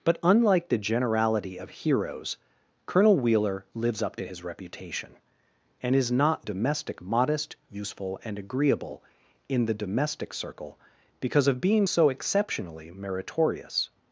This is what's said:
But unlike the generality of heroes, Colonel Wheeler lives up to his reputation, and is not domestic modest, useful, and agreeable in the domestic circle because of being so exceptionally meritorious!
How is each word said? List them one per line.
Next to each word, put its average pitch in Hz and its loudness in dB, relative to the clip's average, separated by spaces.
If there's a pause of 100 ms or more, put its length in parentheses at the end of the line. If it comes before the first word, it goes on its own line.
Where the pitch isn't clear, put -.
But 170 2
unlike 196 4
the 120 2
generality 110 0
of 92 -10
heroes, 85 -2 (480)
Colonel 202 6
Wheeler 107 2
lives 113 -2
up 101 -4
to 95 -6
his 92 -12
reputation, 87 -10 (640)
and 123 0
is 123 2
not 143 2
domestic 107 -4
modest, 123 -2 (140)
useful, 98 -8
and 104 -8
agreeable 104 -2 (440)
in 123 0
the 110 0
domestic 107 -4
circle - -12 (420)
because 135 2
of 127 0
being 202 2
so 165 4
exceptionally 85 -4
meritorious! 95 -4 (220)